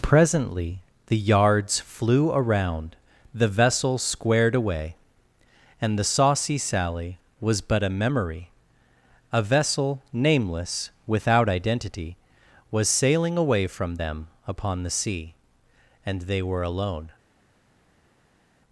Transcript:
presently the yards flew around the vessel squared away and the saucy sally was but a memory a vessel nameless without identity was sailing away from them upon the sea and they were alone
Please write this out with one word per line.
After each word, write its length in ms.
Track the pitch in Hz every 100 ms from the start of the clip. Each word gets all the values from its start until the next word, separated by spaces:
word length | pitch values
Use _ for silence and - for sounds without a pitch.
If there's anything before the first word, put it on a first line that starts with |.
presently 800 | - 151 165 165 107 90 85 92 _ _ _
the 100 | 110
yards 640 | 104 101 104 104 101 -
flew 520 | - - 113 127 156
around 640 | 139 117 101 92 80 80 - _ _ _
the 140 | 107 113
vessel 500 | 98 123 - 135 127
squared 580 | - - 117 113 113
away 400 | 123 107 80 78 - _ _ _ _ _ _ _ _
and 160 | 113 104
the 60 |
saucy 540 | 101 - 139 143 - 147
sally 640 | - 101 87 85 87 90 _ _
was 220 | 107 107
but 220 | - 107
a 60 | 98
memory 600 | 95 113 139 87 82 87 _ _ _ _ _ _ _ _
a 100 | 117
vessel 600 | 104 139 147 - 139 135 _
nameless 800 | 117 147 151 101 82 87 - - _ -
without 400 | 107 - 117 113
identity 680 | 90 110 117 101 - 82 87 _ _ _ _ _
was 180 | 110 107
sailing 480 | - 135 160 170 170
away 300 | 156 107 92
from 300 | - 87
them 320 | 85 80 76 78 _ -
upon 360 | 98 104 92
the 80 | 90
sea 440 | - 117 90 80 - _ _ _ _ _ _
and 180 | - 95
they 180 | 87 98
were 220 | 92 90
alone 480 | 87 90 101 80 80 _ _ _ _ _ _ _ _ _ _ _ _ _ _ _ _